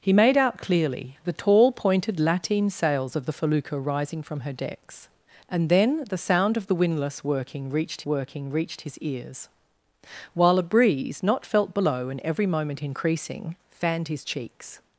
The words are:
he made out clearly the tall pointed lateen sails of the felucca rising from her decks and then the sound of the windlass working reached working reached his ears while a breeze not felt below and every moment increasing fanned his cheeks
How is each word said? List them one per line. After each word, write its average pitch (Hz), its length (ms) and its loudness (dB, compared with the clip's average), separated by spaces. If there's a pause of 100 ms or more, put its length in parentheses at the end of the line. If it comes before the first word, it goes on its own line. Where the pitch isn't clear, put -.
he 190 100 4
made 226 220 6
out 269 220 2
clearly 151 680 -2
the 180 60 -2
tall 214 400 6
pointed 190 480 0
lateen 180 520 0
sails 143 440 -2
of 139 100 -2
the 156 60 -2
felucca 151 480 -2
rising 147 440 -4
from 147 160 -8
her 135 120 -8
decks - 580 -12 (380)
and 170 220 0
then 240 400 4
the 185 80 -4
sound 196 400 2
of 202 80 -4
the - 80 -2
windlass 160 500 0
working 139 460 -4
reached 151 360 -4
working 139 440 -4
reached 160 320 -4
his - 200 -12
ears 131 500 -8 (840)
while 175 260 6
a 185 40 2
breeze 175 600 2
not 208 220 0
felt - 300 0
below 131 340 0
and 131 140 -8
every 160 240 0
moment 151 360 -2
increasing 160 760 -4 (140)
fanned 165 380 -4
his 151 160 -6
cheeks - 560 -12 (180)